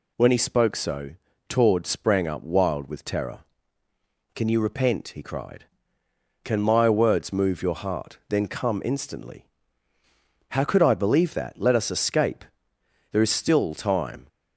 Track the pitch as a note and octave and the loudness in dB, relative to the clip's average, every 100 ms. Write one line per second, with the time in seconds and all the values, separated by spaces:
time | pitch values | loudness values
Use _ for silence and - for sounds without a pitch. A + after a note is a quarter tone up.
0 | _ - B2 B2 - B2 A#2 - F#2+ C#2+ | _ 2 4 4 0 0 0 0 -6 -6
1 | C#2+ D#2 _ _ _ B2+ A#2 F2+ - - | -10 -14 _ _ _ 2 2 2 -2 -4
2 | A2+ G2 E2 D2 C2+ F#2 F2+ D2 C#2 D2 | 0 2 0 -6 0 2 2 0 -6 -10
3 | - E2+ B1+ A1 _ _ _ _ _ _ | -6 -6 -6 -10 _ _ _ _ _ _
4 | _ _ _ - A2 A2+ G#2+ - B2+ F#2+ | _ _ _ -6 0 0 0 0 0 0
5 | - - - D2 G1+ G1+ _ _ _ _ | -6 -14 -8 -8 -10 -16 _ _ _ _
6 | _ _ _ _ - G#2+ G#2 A2+ A#2 G#2+ | _ _ _ _ -4 0 2 4 4 4
7 | A2+ F#2 - F#2+ G2 F2 F#2 E2 G2 E2+ | 2 2 -2 -2 0 0 -4 -4 -6 -8
8 | - - _ G#2 G2+ - B2+ G#2 G#2+ C3+ | -10 -20 _ -2 -2 -2 -2 -2 -4 -6
9 | - C2 A#1 - _ _ _ _ _ _ | -6 -12 -12 -18 _ _ _ _ _ _
10 | _ _ _ _ _ C3 C#3+ E3+ D3 G2 | _ _ _ _ _ -2 2 4 4 4
11 | G2+ D3 F3 - B1+ - A2 A#2 - F#2 | 4 2 2 -2 -8 -2 0 2 0 -4
12 | - D3+ A2+ - - _ _ _ _ _ | -2 0 -2 -4 -18 _ _ _ _ _
13 | _ G#2+ A2 - - D#3 F#2 D#2 G#2 F#2 | _ 0 2 0 2 2 2 -4 0 0
14 | B1+ A#1+ B1 _ _ | -2 -10 -18 _ _